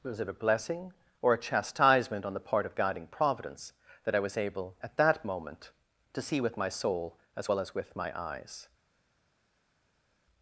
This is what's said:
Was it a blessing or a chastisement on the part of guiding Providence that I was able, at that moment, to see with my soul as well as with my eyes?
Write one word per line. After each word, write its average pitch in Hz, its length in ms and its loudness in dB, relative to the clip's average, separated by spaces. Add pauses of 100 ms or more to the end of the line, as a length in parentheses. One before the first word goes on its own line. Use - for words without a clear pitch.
Was 117 160 -6
it 98 100 -2
a 95 40 -6
blessing 165 600 0 (280)
or 123 120 6
a 113 60 4
chastisement 117 840 2
on 98 80 -4
the 98 60 -4
part 101 260 0
of - 100 -10
guiding 90 320 0
Providence - 680 -4 (300)
that 107 120 0
I 104 40 4
was 98 160 -2
able, 95 460 -4
at - 160 -8
that 156 280 4
moment, 82 460 -6 (420)
to 135 80 -4
see 139 200 -2
with 117 160 0
my 95 120 0
soul 87 480 -2 (200)
as 104 140 -4
well 98 120 2
as 90 140 -6
with - 220 -6
my 87 180 -4
eyes? - 540 -10 (1700)